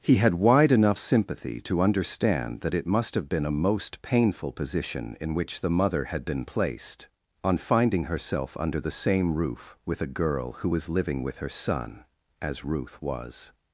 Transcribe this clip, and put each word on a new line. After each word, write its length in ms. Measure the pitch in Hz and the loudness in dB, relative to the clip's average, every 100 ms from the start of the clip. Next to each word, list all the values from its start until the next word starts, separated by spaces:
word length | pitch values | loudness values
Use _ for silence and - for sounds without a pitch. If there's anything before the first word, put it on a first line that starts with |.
He 120 | - | 6
had 180 | 117 113 | 6 6
wide 380 | 87 107 131 151 | 6 6 6 6
enough 280 | 120 107 101 | 6 4 2
sympathy 640 | - 120 101 71 64 57 | 2 2 2 -6 -8 -8
to 180 | - 87 | -2 2
understand 800 | 95 98 87 - 117 78 58 58 | 4 2 -2 0 0 2 -2 -4
that 120 | 82 | -2
it 140 | 85 85 | -2 0
must 280 | 107 117 | 0 0
have 140 | 110 73 | -4 -2
been 160 | 85 | -2
a 60 | 73 | 0
most 500 | 73 90 104 - - | 0 0 0 -4 -12
painful 520 | - 123 113 - 73 | 0 4 4 2 -6
position 640 | - 69 82 - 67 57 - | -4 -4 -2 -4 -6 -8 -8
in 140 | 80 | -4
which 240 | 80 85 - | -2 -4 -4
the 100 | 87 | 0
mother 360 | 87 95 80 | 2 2 0
had 200 | 67 78 | -2 -6
been 200 | - 69 | -4 -4
placed, 640 | 64 117 85 60 - - - _ _ _ | -4 -2 -2 -4 -12 -14 -20 _ _ _
on 140 | 95 90 | 0 0
finding 480 | - 117 120 98 | 2 2 4 0
herself 520 | 73 80 - 76 67 - | -2 -4 -2 -4 -4 -4
under 180 | 80 76 | -4 -2
the 140 | 78 | -4
same 420 | - 110 95 87 | -2 2 2 2
roof 420 | 78 80 60 - - | 0 -2 -4 -14 -12
with 160 | - 82 | -8 -4
a 60 | 73 | -4
girl 460 | 65 80 69 62 - | -2 0 0 -4 -6
who 100 | 90 | -2
was 200 | 85 80 | -2 0
living 360 | 87 80 67 | -2 0 -2
with 140 | 65 - | -4 -6
her 120 | 71 | -8
son, 560 | - - 73 55 55 - _ _ _ | -6 -4 -4 -6 -14 -20 _ _ _
as 220 | 76 71 | -8 -6
Ruth 400 | 69 78 62 - | -4 -4 -4 -8
was. 520 | 73 64 60 - - _ _ | -6 -6 -8 -12 -14 _ _